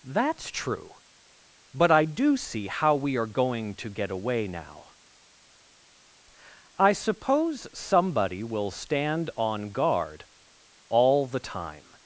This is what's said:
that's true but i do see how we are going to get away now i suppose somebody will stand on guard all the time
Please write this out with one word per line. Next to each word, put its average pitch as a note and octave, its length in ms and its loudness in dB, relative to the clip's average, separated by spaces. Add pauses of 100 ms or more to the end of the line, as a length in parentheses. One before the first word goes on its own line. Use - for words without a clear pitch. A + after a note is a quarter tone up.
that's D#3 460 -2
true - 460 -6 (760)
but E3 180 4
i D#3 140 6
do B3 300 2
see G#2+ 320 -6
how D3+ 280 2
we C#3 220 0
are A2+ 100 0
going A2+ 480 -2
to - 140 -10
get G2 220 -4
away G#2+ 360 -2
now D#2 460 -12 (1800)
i G3 160 6
suppose C#4 800 0
somebody B2 680 2
will G#2+ 280 -2
stand D3+ 640 -4
on G#2+ 340 -4
guard G2+ 540 -2 (640)
all C3 360 6
the B2+ 140 -6
time D#2 560 -10 (100)